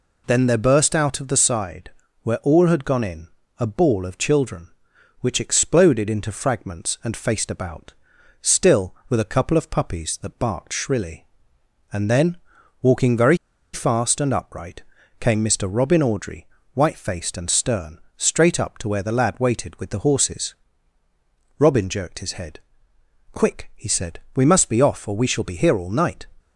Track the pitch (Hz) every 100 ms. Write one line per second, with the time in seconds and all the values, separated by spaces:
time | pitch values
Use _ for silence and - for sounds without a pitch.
0 | _ _ - 123 127 117 123 143 147 165
1 | 147 - 135 135 - 117 92 82 - -
2 | _ _ 113 113 143 160 175 165 135 127
3 | 107 82 82 _ _ _ 113 104 170 98
4 | 92 - - 147 127 90 87 _ _ _
5 | _ _ 123 - 117 - - 156 185 120
6 | 104 107 107 - 139 117 98 85 - -
7 | 120 107 - 110 - 92 90 80 - _
8 | _ _ _ _ - - 190 123 92 -
9 | _ 117 107 135 - 160 - - - 85
10 | 78 - 92 _ 120 92 _ - - 131
11 | 85 82 _ _ _ _ _ _ _ 104
12 | 104 123 170 175 _ _ _ _ 127 123
13 | 127 117 120 175 _ _ _ - 147 113
14 | 120 - 143 107 - - 87 - - _
15 | _ _ 123 107 110 - 98 104 135 170
16 | 135 101 - 80 _ _ _ - 156 175
17 | - 87 - - 87 - - 110 78 85
18 | - _ - - 170 - 110 - 107 101
19 | 101 117 113 - 127 110 85 - 95 101
20 | 147 139 - - - _ _ _ _ _
21 | _ _ _ _ _ _ 147 131 95 101
22 | 87 - 90 - 82 - _ _ _ _
23 | _ _ - - 220 - - - 104 -
24 | 85 - - - 135 185 - 113 135 -
25 | - 101 127 - 104 85 170 110 87 117
26 | 160 - - - _